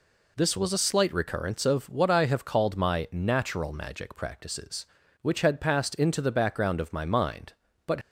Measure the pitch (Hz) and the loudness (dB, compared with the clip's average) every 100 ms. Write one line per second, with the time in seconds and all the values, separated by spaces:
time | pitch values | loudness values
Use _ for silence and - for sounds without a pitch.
0 | _ _ _ - 165 190 190 190 - 202 | _ _ _ 0 0 2 -2 0 2 2
1 | 190 85 82 80 92 107 131 139 - 127 | 2 0 -2 -2 -4 0 0 0 -2 0
2 | 185 175 147 135 - 117 107 95 90 85 | 4 4 4 0 2 2 2 2 2 2
3 | 80 87 98 127 - 90 76 73 67 - | -2 -2 0 0 0 -4 -4 -6 -8 -10
4 | - - - - - - - - - _ | -12 -8 -8 -8 -10 -10 -8 -12 -12 _
5 | _ _ 135 160 160 139 156 143 - - | _ _ -4 2 2 2 0 0 -2 0
6 | 156 156 135 120 110 - 101 87 78 80 | 0 2 0 2 0 0 0 0 -2 -4
7 | 78 117 80 - - _ _ _ - 151 | 0 0 0 -4 -16 _ _ _ -4 -4
8 | - | -4